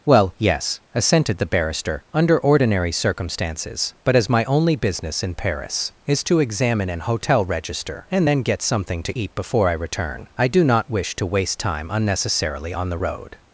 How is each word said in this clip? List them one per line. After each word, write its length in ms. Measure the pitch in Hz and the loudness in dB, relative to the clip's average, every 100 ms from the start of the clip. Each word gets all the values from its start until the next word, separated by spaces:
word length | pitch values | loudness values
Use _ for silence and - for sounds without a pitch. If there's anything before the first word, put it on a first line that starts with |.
"Well, 300 | - 123 95 - | 6 6 4 2
yes," 420 | 104 76 - - _ | 0 0 -4 -8 _
assented 420 | 120 - 165 147 95 | -2 2 2 2 -2
the 80 | |
barrister, 580 | 98 92 80 78 - 76 _ | 0 0 0 -2 -4 -6 _
"under 280 | 151 170 165 | 0 2 4
ordinary 520 | 139 147 123 98 87 | 4 4 4 2 0
circumstances, 1000 | - 110 87 90 - 85 82 - - - - | 0 -2 -2 -6 -4 -4 -4 -8 -6 -8 -2
but 120 | - | 4
as 160 | 127 104 | 4 4
my 120 | 117 | 0
only 300 | 113 147 165 | 2 2 2
business 460 | 147 107 87 80 - | 2 0 -2 -6 -4
in 140 | 95 | -4
Paris 580 | 85 98 73 - - - _ - | -2 -2 -4 -6 -6 -6 _ -4
is 160 | 143 | -2
to 160 | - 170 | 2 2
examine 500 | 131 101 120 113 92 | 2 0 0 2 -2
an 120 | 85 | -4
hotel 440 | 117 117 - 131 | -2 -2 2 2
register 640 | 90 82 - - - - - | 2 -4 -4 -8 -8 -12 -4
and 180 | 190 | 0
then 180 | 156 147 | 2 2
get 200 | 117 101 | 0 -2
something 400 | - 113 92 87 | 0 -2 -2 -6
to 160 | 82 127 | -4 -6
eat 180 | 98 | -6
before 360 | - - 117 92 | -6 -2 2 2
I 120 | 82 | 0
return, 460 | 82 - 80 - - - | -4 -4 -6 -6 -12 -2
I 120 | 123 | 2
do 140 | 180 | 4
not 280 | 156 117 - | 4 2 2
wish 240 | 110 87 | -4 -4
to 100 | - | -4
waste 340 | 95 98 92 - | 0 0 -2 -4
time 300 | 104 78 80 | -4 -4 -4
unnecessarily 840 | 107 104 92 110 - 82 73 80 | 0 0 0 -2 -2 -2 -4 -6
on 160 | 90 92 | -4 -4
the 80 | 85 | -2
road." 400 | 82 - - - _ | -4 -4 -12 -18 _